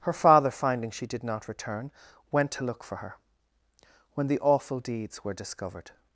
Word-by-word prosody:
Her 175 - -1
father 155 -5 +8
finding 125 -4 -1
she 110 +3 -8
did 120 0 -8
not 110 -3 -5
return, 110 +4 -8 0.4
went 145 -1 +3
to 135 - -5
look 120 -3 -5
for - - -10
her; - - -12 1.0
when 145 - -1
the 140 -1 +1
awful 140 -2 +2
deeds 115 -4 -8
were 100 -2 -6
discovered. - - -10
125 Hz, 175 wpm, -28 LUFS, 115-145 Hz, 1.0 s, father